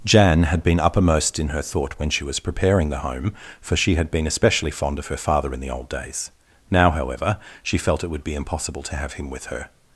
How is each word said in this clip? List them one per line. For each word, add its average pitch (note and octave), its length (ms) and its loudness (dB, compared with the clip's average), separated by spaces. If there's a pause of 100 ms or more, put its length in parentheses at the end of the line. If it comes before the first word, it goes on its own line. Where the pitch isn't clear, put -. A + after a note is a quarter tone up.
Jan F2+ 400 6
had E2 200 0
been E2+ 160 4
uppermost E2 580 2
in D2+ 120 -2
her D2+ 120 -4
thought C#2 360 -4
when D2+ 120 -2
she - 140 -4
was C#2 160 -6
preparing F#2 500 2
the C#2 100 -4
home, C2+ 340 -4 (260)
for - 160 -4
she F2+ 200 2
had D#2+ 140 0
been D#2+ 160 0
especially D#2 460 0
fond C#2+ 260 -4
of D2 100 -10
her C#2+ 100 -6
father C#2 360 0
in B1+ 60 -8
the C2 100 -8
old B1 200 -10
days. - 420 -10 (400)
Now, F2+ 180 6
however, D2 480 -2 (240)
she - 160 -2
felt - 260 0
it F2 60 -6
would D2+ 140 -6
be D#2 100 -6
impossible D2 500 -6
to - 120 -8
have C#2 180 -6
him C#2+ 160 -10
with C2 180 -10
her. C2 220 -10 (260)